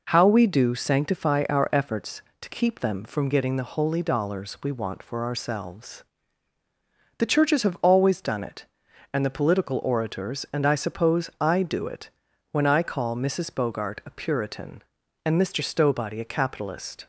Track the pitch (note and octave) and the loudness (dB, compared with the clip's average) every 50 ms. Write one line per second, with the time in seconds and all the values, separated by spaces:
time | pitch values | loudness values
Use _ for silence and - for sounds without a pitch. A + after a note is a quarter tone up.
0 | _ - - E3 F3+ G3+ G#3 A#3+ A#3+ G#3 D#3+ C#3+ B2+ A#2+ A#2+ - - - C#3 C#3 | _ 4 6 6 8 8 8 6 6 6 4 4 4 4 2 -2 0 2 2 2
1 | D3 - F#3 - - D#3 C#3+ C#3+ D3 - D3 C#3+ C#3 - - C#3+ C3+ - A2+ G#2 | 2 0 -2 0 0 0 2 2 0 0 2 2 2 2 2 0 0 0 -4 -6
2 | - - - - _ _ _ _ - - - - - A#3 - - - A2 G2+ F#2+ | -6 -8 -14 -14 _ _ _ _ -18 -16 -4 -2 -2 -2 0 -2 -4 -4 -4 -4
3 | A2 - - D3+ C#3 C3+ C3+ C#3 B2+ C3 C3 C3 B2+ - - - D3+ D#3 D#3+ E3+ | -8 -6 -4 -2 -2 2 0 0 0 0 -2 -2 -4 -4 -2 -2 0 0 0 -2
4 | E3 D#3+ C3+ A#2 G#2 G2+ G2+ F#2+ G2+ - - - - C#3 C#3 A#2 G#2+ F#2 F#2+ - | 0 0 0 0 0 -2 -4 -6 -6 -10 -12 -6 -6 -6 -4 -2 -4 -6 -6 -8
5 | - - A#2+ A#2 A#2 A#2+ B2 - - - A2+ G#2 F#2+ F2+ F2+ G#2+ - - - - | -10 -8 -6 -4 -4 -4 -4 -6 -6 -6 -6 -6 -6 -10 -12 -14 -16 -18 -18 -20
6 | - _ _ _ _ _ _ _ _ _ _ _ _ _ _ _ _ _ _ _ | -20 _ _ _ _ _ _ _ _ _ _ _ _ _ _ _ _ _ _ _
7 | _ _ _ _ A3+ A3 - D4+ D#4 D4+ D#4 C#4 - G3 F3 - - F3+ F#3 F#3+ | _ _ _ _ -2 2 4 2 4 4 2 0 0 -2 -2 2 4 4 6 6
8 | F#3+ F#3+ F#3 - _ - A2 G#2 G2 - - - - _ _ _ _ _ _ - | 6 4 2 0 _ -4 -4 -4 -6 -10 -12 -16 -20 _ _ _ _ _ _ -20
9 | - _ - C#3 C#3 C3+ C3+ - C#3+ D#3 F3+ F#3+ - - C#3 - - C3 B2 A2+ | -14 _ -2 0 0 0 0 0 2 2 2 2 0 -2 -4 -2 0 0 0 0
10 | A2 A2 - - F#2+ G#2 C#3 - - _ - D3 C#3 C#3+ D3+ C#3+ - E3 - - | 0 -2 -6 -6 -6 -6 -6 -8 -8 _ -4 0 2 2 2 2 -2 -6 -2 2
11 | E3+ E3 E3 E3+ E3+ - _ _ D3+ D#3 E3+ F#3 F#3+ D#3 - F2 D#2 D2 - - | 2 2 2 2 -2 -6 _ _ 0 2 2 2 0 -2 -2 -4 -4 -6 -8 -10
12 | - - _ _ _ _ _ _ _ _ - D3 C#3+ C#3+ C#3+ D#3 E3+ - - C#3+ | -14 -20 _ _ _ _ _ _ _ _ -2 2 4 4 4 4 2 0 -4 -2
13 | B2 A#2 A#2 A#2+ B2+ C#3 - - E3 - _ - B2 A#2 G#2+ G#2+ G#2 G2 G#2+ - | -2 -2 -2 -2 -2 -2 -2 -4 -6 -6 _ -2 -2 -2 -2 -4 -6 -6 -6 -8
14 | _ - _ - - - D3+ B2+ G#2+ G#2 - - - G2 - - _ _ _ _ | _ -16 _ -8 -4 -2 -2 -2 -2 -6 -8 -12 -12 -12 -14 -16 _ _ _ _
15 | _ _ _ _ _ D#3+ D#3+ E3+ F#3+ - - - - - - - D#3 D3 C3+ - | _ _ _ _ _ 0 2 2 2 0 -2 -6 -6 -4 0 2 2 4 2 0
16 | A2+ G#2 G#2+ A2 A2+ _ - - C3+ B2+ - - G#2+ G2 E2+ - - - - - | -4 -6 -6 -8 -8 _ -2 -2 -2 -2 -2 -6 -8 -8 -8 -10 -12 -14 -14 -16
17 | - | -18